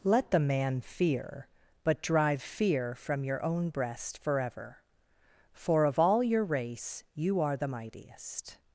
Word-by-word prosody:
Let 220 +4 +3
the 180 - +6
man 135 -3 +1
fear, 140 -1 -2 0.3
but 160 -2 +1
drive 150 -4 +3
fear 135 - 0
from 140 +3 -4
your 135 +2 -3
own 170 +1 0
breast 125 -6 -5
forever; 135 -6 -3 0.7
for 155 -3 +3
of 145 -3 +1
all 190 +8 +6
your 230 -2 +3
race 125 - -4
you 180 +5 0
are 145 -3 +1
the 145 0 -3
mightiest!" 115 -3 -10
145 Hz, 145 wpm, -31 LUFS, 135-170 Hz, 0.7 s, the